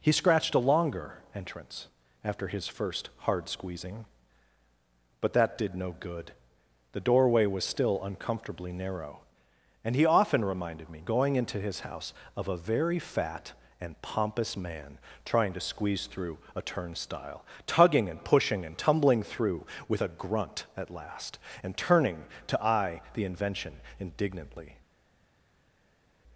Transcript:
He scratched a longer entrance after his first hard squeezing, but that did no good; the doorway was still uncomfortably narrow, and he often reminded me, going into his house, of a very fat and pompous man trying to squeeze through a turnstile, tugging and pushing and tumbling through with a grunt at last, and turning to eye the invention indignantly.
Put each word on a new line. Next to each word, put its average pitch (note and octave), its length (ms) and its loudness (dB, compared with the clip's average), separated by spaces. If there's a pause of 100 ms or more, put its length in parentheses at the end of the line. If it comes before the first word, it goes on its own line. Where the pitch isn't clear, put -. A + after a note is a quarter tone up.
He D3+ 100 4
scratched D#3+ 440 4
a C#3 40 8
longer C3 600 2 (160)
entrance F2 520 -10 (360)
after G2+ 240 -2
his F#2+ 200 -4
first - 520 -6
hard F#2 280 0
squeezing, F#2 580 -8 (1160)
but G#2+ 120 0
that A#2 260 4
did F#2+ 160 -2
no F#2 160 -4
good; F2 400 -10 (640)
the G#2+ 60 -4
doorway A#2+ 460 6
was G2 180 -2
still A2 400 0
uncomfortably F#2+ 720 -6
narrow, F2+ 460 -6 (640)
and A#2 120 0
he C#3+ 80 4
often D#3 400 6
reminded E2+ 460 -4
me, D#2+ 160 -14
going C3+ 300 2
into A#2 260 -2
his G2 200 -4
house, - 340 -10 (200)
of F#2+ 120 -4
a F#2 100 -2
very B2+ 400 0
fat - 560 -4 (260)
and E2 220 -10
pompous A2 560 -2
man D#2 400 -10 (260)
trying G#2+ 300 2
to F2+ 60 -6
squeeze G2+ 480 -2
through E2+ 320 -8 (160)
a F2+ 60 -4
turnstile, D2+ 840 -8 (220)
tugging D3+ 420 6
and E2+ 160 -10
pushing A2+ 400 4
and D#2+ 140 -10
tumbling C#3+ 440 6
through G2 440 -2 (240)
with G#2+ 120 2
a G2+ 80 0
grunt F2 580 -4 (100)
at F2+ 180 -8
last, - 460 -12 (240)
and F#2+ 120 -6
turning A2+ 500 4 (200)
to - 180 -2
eye G2+ 380 2 (140)
the G#2+ 100 -2
invention F#2+ 560 -4 (220)
indignantly. F2 720 -6 (1600)